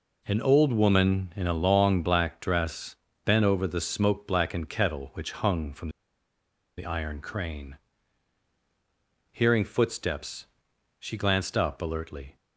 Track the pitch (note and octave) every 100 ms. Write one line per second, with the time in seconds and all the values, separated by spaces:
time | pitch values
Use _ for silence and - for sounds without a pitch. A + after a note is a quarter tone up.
0 | _ _ - G#2 C3 C#3 D3+ A2+ G#2 F#2+
1 | F#2+ F#2+ F2+ F#2+ F2 E2 F2+ G2 G2 F#2
2 | E2 F2 E2 - - F2 E2 - - -
3 | _ _ - A2 G2+ G2 F2+ E2+ - -
4 | G#2 G2 - F2+ E2 F2 D2+ - F#2+ D2
5 | C2+ - F2 - G#2+ F2 D2 C#2+ D#2+ -
6 | _ _ _ _ _ _ _ - - E2
7 | D#2 D2+ - G#2 E2+ D2+ C#2 C2+ _ _
8 | _ _ _ _ _ _ _ _ _ _
9 | _ _ _ - A#2 A2+ F#2+ - A#2 -
10 | F2 D2 - - - _ _ _ _ _
11 | - G#2+ G2+ F#2+ F#2 A2+ D#2+ - D#2+ D#2+
12 | D#2 D2+ C#2 _ _